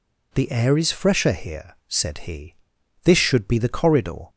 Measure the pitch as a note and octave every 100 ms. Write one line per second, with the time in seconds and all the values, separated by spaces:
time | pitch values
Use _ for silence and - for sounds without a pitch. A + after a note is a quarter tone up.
0 | _ _ _ - C3 A#2 A#2+ D3 E3 -
1 | F#3+ F#3+ D3+ F#2+ F2+ D2 - _ _ -
2 | D#2 D2 - D2+ C#2+ _ _ _ _ _
3 | - F3+ - B2 - A#2+ - - E3 D3+
4 | E2+ D2+ -